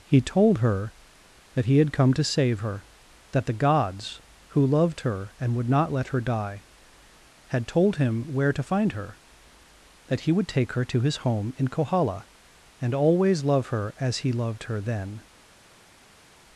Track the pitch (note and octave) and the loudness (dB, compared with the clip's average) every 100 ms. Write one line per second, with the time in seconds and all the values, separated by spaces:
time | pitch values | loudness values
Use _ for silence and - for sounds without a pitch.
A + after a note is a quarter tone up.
0 | - C#3 - F#3 A3 D3 A#2 F#2+ G#2+ - | 4 2 4 2 4 4 0 -2 -6 -14
1 | - - - - - C3 A#2+ C#3 D3+ - | -20 -20 -20 -20 -6 -4 2 4 4 4
2 | C3 C3 D3 - B2+ G#2+ A2+ G2 - - | 4 4 0 0 0 0 -4 -8 -12 -20
3 | - - - C3 - A2+ C#3 D#3 G2+ F#2+ | -20 -20 -4 -2 -2 -2 2 2 0 -6
4 | - - - - - D3 C3+ D3 E3+ D#3 | -14 -16 -20 -20 -4 0 2 4 2 0
5 | B2+ F#2+ G2+ - B2 A#2+ A#2+ C#3 D#3+ C#3 | -4 -4 -8 -6 -4 -2 2 0 2 -2
6 | B2 C3 A#2 A2+ G2+ G2+ - - - - | -2 -2 -2 -4 -4 -10 -18 -20 -20 -20
7 | - - - - - B2+ A#2 E3+ G3 E3+ | -20 -20 -20 -20 -6 -4 0 2 2 2
8 | B2+ A2+ C#3 C3+ C#3 C#3+ C3 F#3+ G#3+ G2+ | 0 0 -4 0 0 0 -2 0 0 -2
9 | G2 - - - - - - - - - | -10 -16 -20 -20 -20 -20 -20 -20 -20 -20
10 | - C3 - F3 F#3+ C#3 A#2+ B2 B2 B2 | -6 -4 0 0 0 -2 -2 -2 -2 0
11 | C3+ - C3 A2 G#2 C3 C3 - C#3+ F#3 | 0 -2 -2 -2 -4 -2 -4 -2 -2 0
12 | C#3 F#2+ - - - - - - B2 C#3 | 0 -4 -14 -20 -20 -20 -20 -6 -4 2
13 | D3+ F3+ F#3+ F3 C#3 C#3 B2 A2+ G#2 - | 4 4 4 2 2 2 2 -4 -4 -4
14 | B2+ - C3 A#2+ A#2 A2 - G#2+ G#2 A2 | -4 -2 -2 -2 -4 -6 -8 -6 -4 -6
15 | F#2+ G#2 - - - - - - - - | -6 -12 -18 -20 -20 -20 -20 -20 -20 -20
16 | - - - - - | -20 -20 -20 -20 -20